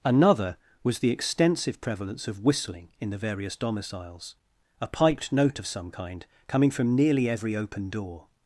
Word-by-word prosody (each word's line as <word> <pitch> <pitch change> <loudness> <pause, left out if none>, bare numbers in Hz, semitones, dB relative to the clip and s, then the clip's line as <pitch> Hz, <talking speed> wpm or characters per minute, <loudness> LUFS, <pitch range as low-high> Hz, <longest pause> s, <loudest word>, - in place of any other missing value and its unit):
Another 125 - +5 0.3
was 120 -2 0
the 125 - +3
extensive 165 +6 +1
prevalence 105 -2 -6
of 105 -3 -8
whistling 105 -12 0
in 105 - -5
the 100 - -7
various 100 -3 -5
domiciles, 100 -6 -7 0.5
a - - -3
piped 160 -3 +2
note 140 -1 +3
of 105 - -10
some 90 -1 -7
kind 90 0 -11 0.2
coming 135 +2 +4
from 125 -3 +1
nearly 140 -2 +4
every 115 -2 -2
open 105 -2 -6
door. 90 -7 -9
110 Hz, 165 wpm, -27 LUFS, 95-135 Hz, 0.5 s, Another